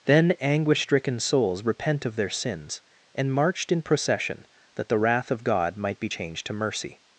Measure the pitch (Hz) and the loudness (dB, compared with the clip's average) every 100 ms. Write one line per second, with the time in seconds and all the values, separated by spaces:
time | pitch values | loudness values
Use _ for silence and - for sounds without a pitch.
0 | - 151 170 180 135 151 151 143 - 139 | 6 6 6 2 2 2 2 2 2 2
1 | 143 120 - 139 104 92 113 110 156 147 | 2 -4 0 2 2 0 -2 -2 -2 -2
2 | 123 110 98 - 131 85 73 - _ _ | -2 -4 -4 -4 -6 -8 -10 -14 _ _
3 | _ - 135 135 160 - - 170 - 151 | _ -4 -2 2 0 0 -2 -2 2 0
4 | - 104 - - - _ _ - 113 110 | 2 0 -2 -8 -14 _ _ -10 -2 2
5 | 113 120 - 120 120 101 85 98 101 98 | 4 2 0 -4 0 0 0 -2 -6 -4
6 | 107 - 85 80 - 107 107 - - - | -6 -6 -8 -10 -8 -4 -4 -4 -10 -14
7 | _ | _